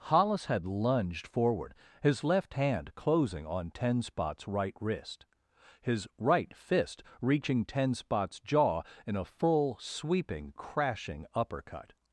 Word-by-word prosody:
Hollis 190 +5 +5
had 95 -4 0
lunged 100 -3 0
forward, 120 -5 +1 0.3
his 145 -1 +4
left 180 +5 +2
hand 140 -3 0
closing 135 - +2
on 85 +1 -5
Ten 120 0 +1
Spot's 85 -8 -5
right 100 -1 -2
wrist, 110 -1 -5 0.5
his 120 -6 -1
right - - +3
fist - - 0 0.2
reaching 135 -3 +2
Ten 135 -2 +1
Spot's - - -2
jaw - - +3 0.2
in 100 - -2
a 95 - -2
full, 150 - +2
sweeping, 150 - -3
crashing 75 +1 -3
uppercut. - - -5
120 Hz, 130 wpm, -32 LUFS, 95-145 Hz, 0.5 s, Hollis